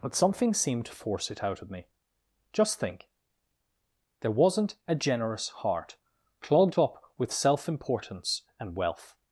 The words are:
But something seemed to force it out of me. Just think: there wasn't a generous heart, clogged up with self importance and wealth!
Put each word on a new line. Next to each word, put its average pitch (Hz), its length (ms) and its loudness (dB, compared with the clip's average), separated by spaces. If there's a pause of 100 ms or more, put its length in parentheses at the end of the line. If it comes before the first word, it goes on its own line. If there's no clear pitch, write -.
But 131 140 -6
something 202 380 2
seemed 120 340 -2
to - 40 -16
force - 400 -4
it - 120 -6
out 98 200 -4
of 104 80 -14
me. 92 160 -12 (640)
Just - 280 2
think: 90 280 -6 (1120)
there 113 100 0
wasn't 180 440 2 (120)
a 165 80 2
generous 117 540 -2
heart, - 460 -4 (460)
clogged 175 360 4
up - 240 2 (160)
with 123 160 -2
self - 360 2
importance - 760 -4 (140)
and 92 180 -8
wealth! 87 400 -2 (160)